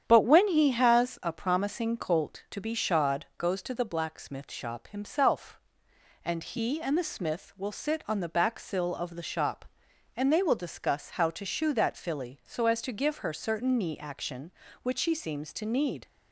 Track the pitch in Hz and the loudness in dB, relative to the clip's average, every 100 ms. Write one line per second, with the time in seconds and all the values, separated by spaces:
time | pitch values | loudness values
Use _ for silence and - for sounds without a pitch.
0 | _ 233 196 320 415 311 294 233 247 240 | _ 6 10 8 8 4 4 4 6 6
1 | 247 - 175 - 190 180 202 - 226 233 | 4 -2 -6 -4 0 2 0 -2 -4 -2
2 | - 165 151 - _ 202 202 226 - 170 | 2 2 2 -8 _ -8 -6 -4 0 2
3 | 143 139 - _ 175 190 - 247 220 165 | 2 0 -6 _ -2 -2 -4 -4 -2 -2
4 | 160 - - 139 - - 123 117 - 202 | -4 -6 -10 -10 -10 -8 -6 -6 -8 -10
5 | 202 - 269 143 - - _ _ _ _ | -6 4 4 4 -4 -20 _ _ _ _
6 | _ _ - 170 - 233 226 311 269 302 | _ _ -4 -4 -4 -4 -2 -2 0 0
7 | 339 - 165 156 - - 196 - - 311 | -2 -4 -4 -4 -8 -8 -8 -4 -2 -2
8 | - 208 170 175 190 - - 190 175 - | -2 -4 -2 0 0 -2 -6 -2 -2 -2
9 | 170 170 165 - 147 110 - _ _ _ | -6 -6 -6 -2 -2 -2 -16 _ _ _
10 | _ - 269 320 381 214 175 - 160 143 | _ -2 2 4 2 0 -2 -4 -2 -2
11 | - - 165 - 190 - 311 233 156 - | -4 0 0 0 -8 -2 0 2 0 0
12 | - 151 123 135 _ - 226 226 - 202 | -6 -4 -6 -12 _ 0 0 0 -4 -2
13 | 285 294 170 151 - 220 254 254 175 156 | -2 -2 -6 -4 -4 -2 2 2 0 -4
14 | 147 135 - 127 160 _ - - 247 254 | -8 -8 -8 -8 -10 _ -20 -6 -4 -2
15 | - 320 165 147 151 - 214 247 294 143 | -2 -2 -2 -6 -6 -6 -2 0 0 -2
16 | - _ _ | -10 _ _